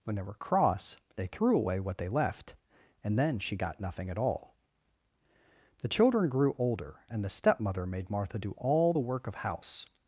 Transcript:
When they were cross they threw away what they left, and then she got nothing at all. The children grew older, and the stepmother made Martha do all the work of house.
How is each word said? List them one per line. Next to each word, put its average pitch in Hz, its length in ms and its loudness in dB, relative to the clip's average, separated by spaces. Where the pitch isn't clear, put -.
When 110 120 -4
they 98 60 -4
were 98 120 -8
cross - 640 0
they 95 120 -4
threw 233 280 2
away 98 240 2
what 95 180 -4
they 90 120 -4
left, 123 460 -2
and 104 140 2
then 135 220 2
she - 160 -4
got 90 240 -4
nothing 92 300 -6
at 90 80 -4
all. 113 380 -4
The - 60 -4
children 220 420 6
grew 135 280 4
older, 107 520 -2
and 107 140 -4
the 95 60 -4
stepmother 95 560 2
made 92 240 -6
Martha 101 280 -4
do 98 200 -4
all 160 360 2
the 165 80 0
work 123 280 -4
of 104 80 -8
house. - 500 -8